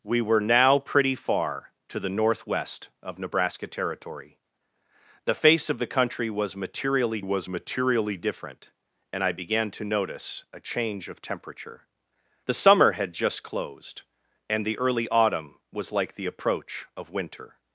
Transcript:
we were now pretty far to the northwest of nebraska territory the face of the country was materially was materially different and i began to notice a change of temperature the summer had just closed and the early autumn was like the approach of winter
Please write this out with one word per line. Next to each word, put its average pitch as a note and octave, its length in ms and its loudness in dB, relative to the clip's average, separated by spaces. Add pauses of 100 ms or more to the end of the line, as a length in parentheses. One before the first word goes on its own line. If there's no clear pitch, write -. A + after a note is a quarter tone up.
we A#2 160 0
were A2 220 4
now B2+ 380 6
pretty C3+ 340 2
far E2 600 -2 (160)
to A#2 100 -6
the F#2+ 100 -2
northwest G2+ 800 -2 (140)
of F#2 160 -10
nebraska F#2 480 -2
territory D#2 720 -8 (880)
the A2 100 2
face D#3+ 340 4
of C3+ 80 0
the A#2 80 -2
country A#2+ 420 0
was G#2 280 -2
materially A2+ 680 -2
was F#2+ 300 -2
materially G#2+ 720 -2
different E2+ 540 -6 (420)
and F#2+ 100 -4
i F#2 100 0
began G2+ 400 -2
to - 120 -10
notice G2 600 -4 (100)
a F2+ 60 -14
change G#2+ 500 -6
of F2 100 -14
temperature - 600 -10 (640)
the B2 80 0
summer F3+ 380 8
had F#2+ 200 -2
just G#2+ 300 -2
closed D#2 600 -8 (460)
and A2 160 -2
the A2 140 -2
early B2 320 0
autumn F#2+ 460 2 (140)
was G2+ 220 -2
like G2 220 2
the G2 120 -6
approach - 600 -4 (100)
of F2+ 140 -10
winter - 460 -6 (180)